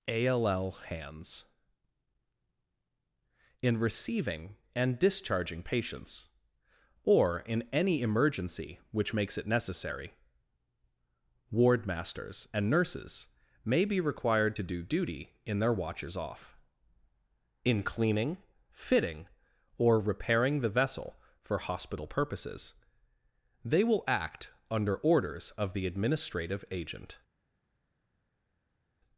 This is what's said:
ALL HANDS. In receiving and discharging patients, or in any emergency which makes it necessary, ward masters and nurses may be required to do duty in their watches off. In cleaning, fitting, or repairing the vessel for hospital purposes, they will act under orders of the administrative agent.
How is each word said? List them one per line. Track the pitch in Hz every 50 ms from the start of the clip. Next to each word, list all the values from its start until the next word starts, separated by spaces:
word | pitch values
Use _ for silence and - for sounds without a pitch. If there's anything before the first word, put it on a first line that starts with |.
| _
ALL | - 117 113 120 127 127 120 113 104 95 95 95 95
HANDS. | - - - - 90 80 73 71 78 80 85 - - - - _ _ _ _ _ _ _ _ _ _ _ _ _ _ _ _ _ _ _ _ _ _ _ _ _ _ _ _ _ _ _ _ _ _ _ _ _ _ _ _ _ _ _
In | - 123 117
receiving | 110 113 113 - - - - 233 220 147 110 82 78 80 95 101 _ _ _ _
and | 120 127 131 127
discharging | 123 175 196 196 - - - 104 92 87 - 85 82
patients, | 87 - 127 120 107 - - 64 - - - - - - _ _ _ _ _ _ _ _ _ _ _ _ _ _ _
or | - 208 160 107 87 85 85
in | - - 113 113 117 -
any | 131 147 180 196 175 135
emergency | 120 110 107 113 139 156 - - 90 87 - - 78 80 85 - _ _
which | - 107 101 - -
makes | 107 104 98 -
it | 104 -
necessary, | 101 113 117 - - 87 - - 82 67 69 71 - - _ _ _ _ _ _ _ _ _ _ _ _ _ _ _ _ _ _ _ _ _ _ _ _ _ _ _
ward | 107 110 120 123 123 117 101
masters | 101 87 82 82 - - - 52 52 - - - - -
and | 107 101 104
nurses | 135 175 175 - - - - - - - - - _ _ _ _ _ _ _
may | 107 123 156 202
be | 208 208 185
required | 165 151 127 - - 120 110 110 107 107 107
to | -
do | 95 85 90 87
duty | 85 - 147 185 185 - 82 67 - - _ _ _
in | 110 104 101
their | 107 120
watches | 117 98 82 80 82 - - 76 90
off. | 90 80 69 - - - - - - _ _ _ _ _ _ _ _ _ _ _ _ _ _ _ _ _ _ _ _ _
In | 123 120 101
cleaning, | 98 - - - 113 110 104 107 113 143 180 - _ _ _ _ _ _
fitting, | _ - - - 254 233 135 87 78 76 87 - - _ _ _ _ _ _ _ _
or | - 120 117 113 110
repairing | 98 104 98 - - - 117 117 123 139 147 147
the | 123 107
vessel | 98 123 135 135 - - - - - _ _ _ _ _
for | _ - 104 92
hospital | - - 90 90 - - 104 80 76
purposes, | - - 139 143 - 104 - - - - - - - - _ _ _ _ _ _ _ _ _ _ _ _ _ _ _ _ _ -
they | 117 143 180
will | 220 233 226 - -
act | - 127 101 82 78 - - - - - _ _ _
under | 113 107 107 101 95
orders | - - 151 170 139 95 76 67 87 - -
of | - - 104 95 92
the | 101 92
administrative | 92 87 98 101 120 156 151 - - - 87 85 85 95 101 - _
agent. | 95 90 80 - - 50 - - - - _ _ _ _ _ _ _ _ _ _ _ _ _ _ _ _ _ _ _ _ _ _ _ _ _ _ _ _ _ _ _ _ _ _ _ _ _ _ _